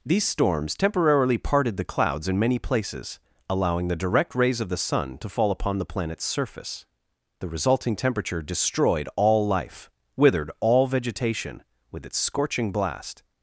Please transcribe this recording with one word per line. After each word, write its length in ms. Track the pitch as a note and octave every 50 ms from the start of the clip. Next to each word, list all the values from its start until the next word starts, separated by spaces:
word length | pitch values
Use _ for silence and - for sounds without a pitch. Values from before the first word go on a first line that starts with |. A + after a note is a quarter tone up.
| _
These 240 | B2 E3+ G#3 -
storms 480 | - - - C3+ G2 E2+ D2+ D2+ D#2+ -
temporarily 640 | - G3 G3+ G#3 F3+ E3+ D#3 D3 C#3+ C3 C3 B2
parted 400 | G#2+ - - - C#3+ C3+ B2 G2+
the 60 | F#2 F2+
clouds 440 | - - - A#2+ E2+ C#2 D#2 D#2
in 120 | F#2 F#2 G2
many 180 | A2 A#2+ B2+
places, 640 | A#2+ - - C3+ A#2 G#2 - - C2 - - - _ _ _ _ _ _
allowing 400 | - F#2+ F#2+ F#2+ F2 F2 F2 F2+
the 80 | F2 F2
direct 380 | D#2+ F#2 F2+ G2 C3+ E3+ _ -
rays 260 | B2+ B2 B2+ B2+ A#2
of 100 | A2+ F2+
the 80 | F2+
sun 420 | E2 - - D3 A#2 C#2+ C2 C2 C#2+
to 100 | - G#2+
fall 220 | - - A2+ G#2
upon 260 | F#2+ - - G#2 G2
the 80 | G2 F2+
planet's 400 | - - G2+ F2 D#2+ D#2+ - -
surface. 600 | - - C#3+ C3+ A2+ - - - - - - - _ _ _ _ _ _ _ _ _ _ _
The 80 | G2
resulting 480 | E2+ D#2+ D#2 - C3 C3 C3 - B2 G#2+
temperature 460 | - - C3 A#2+ A2 F2+ - F#2 E2+
destroyed 680 | D#2 D2 F2+ - - - - D#3 D3+ A2+ F2 D2+ D2 C#2 _
all 300 | - G#2 G#2+ A2 A2 G#2
life, 460 | G#2 G2 F2+ B1 A#1+ - - - _ _ _ _ _ _
withered 360 | - C#3+ C#3 F2+ E2 D2 D2+ - _
all 260 | A2 A2+ A#2+ B2+ C3+
vegetation, 760 | B2+ C3 B2+ B2 B2 G#2+ - B2+ A#2 A2+ - - D3 - - _ _ _ _ _ _
with 140 | - D#2+ C#2+
its 120 | C2+ -
scorching 540 | - - - - C#3+ C#3+ - - - A#2 G2+
blast. 520 | F#2 G#2 G2 F2 C2 G#1 - - - - _ _ _ _